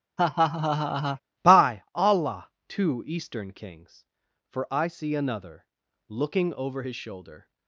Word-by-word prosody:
By 140 Hz, -, +8 dB
Allah! 195 Hz, -7 st, +1 dB, 0.2 s
two 160 Hz, -12 st, -2 dB
Eastern 120 Hz, -, -7 dB
Kings, 85 Hz, -5 st, -18 dB, 0.4 s
for 130 Hz, 0 st, -5 dB
I 155 Hz, +4 st, 0 dB
see 155 Hz, -3 st, -5 dB
another, 110 Hz, -, -5 dB, 0.4 s
looking 150 Hz, -, -2 dB
over 135 Hz, 0 st, -6 dB
his 125 Hz, -2 st, -8 dB
shoulder 90 Hz, -8 st, -13 dB
135 Hz, 100 wpm, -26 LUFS, 105-160 Hz, 0.4 s, By